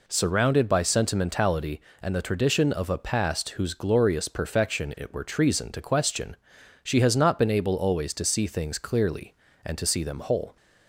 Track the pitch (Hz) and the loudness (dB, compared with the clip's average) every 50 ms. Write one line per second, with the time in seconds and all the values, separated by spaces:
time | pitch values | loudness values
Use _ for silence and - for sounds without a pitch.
0 | _ _ - - 101 87 90 104 117 135 135 143 123 104 98 90 87 - - 113 | _ _ -2 -2 0 2 2 2 2 4 4 2 4 4 2 2 2 2 2 2
1 | 113 - - 98 92 87 - - 107 98 82 80 76 76 76 - _ - - _ | 2 2 0 0 0 0 0 0 2 2 2 0 -2 -4 -8 -8 _ -20 -20 _
2 | - 95 92 90 - - 98 90 123 139 - - 156 143 - - 92 85 90 - | -6 -2 -2 -2 -2 -2 -2 0 0 0 2 2 2 2 0 -2 -2 -2 -2 -4
3 | - - - 117 101 82 80 - - - - - 95 85 82 _ - 98 107 120 | -2 -4 -2 0 0 0 -2 -4 -6 -8 -4 -4 -4 -4 -4 _ -2 2 2 4
4 | 120 104 82 76 - - _ - 82 - - 110 107 - - - 80 73 - - | 4 4 2 0 -4 -6 _ -6 -6 0 0 0 0 0 -2 -6 -6 -6 -8 -10
5 | 69 - - - - - - - 156 143 101 - 58 - - - - - 135 143 | -10 -10 -8 -10 -10 -6 0 2 2 2 2 0 -4 -6 -10 -12 -4 0 0 0
6 | - - - - - - - _ _ _ - - - - - _ _ - - 127 | 0 0 -4 -4 -8 -8 -10 _ _ _ -20 -20 -20 -20 -20 _ _ 2 2 4
7 | 123 123 107 135 147 170 - - 120 110 107 104 90 95 92 80 87 95 92 82 | 4 4 4 4 4 4 4 4 2 2 4 2 2 2 0 2 2 2 2 0
8 | 76 - - - - - - 113 107 92 - 90 80 76 73 - - - - 117 | 0 -4 -4 -4 -2 -2 0 0 -2 -2 -2 -4 -4 -4 -6 -8 -6 -2 0 2
9 | 107 90 73 - - - _ _ _ _ _ _ _ - 80 - - - - 92 | 2 0 0 -6 -10 -14 _ _ _ _ _ _ _ -8 -6 -4 -2 -2 -2 -2
10 | 78 73 71 69 - - 123 95 - - - _ _ _ _ _ _ | -2 -4 -6 -8 -2 0 0 0 0 -8 -14 _ _ _ _ _ _